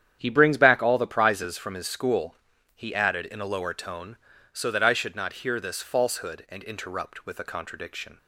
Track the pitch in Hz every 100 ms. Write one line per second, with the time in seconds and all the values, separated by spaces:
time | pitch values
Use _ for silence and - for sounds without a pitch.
0 | _ _ 123 117 151 139 135 123 117 123
1 | 117 - 110 98 90 85 104 92 85 -
2 | 127 107 80 _ _ _ _ _ 113 104
3 | 101 90 87 107 98 98 90 85 - 85
4 | 90 117 _ _ _ - 123 107 113 120
5 | 110 95 95 - 127 120 - - - 127
6 | 123 - 104 78 - 101 - 104 95 92
7 | 85 - - 90 - 87 80 80 85 -
8 | - -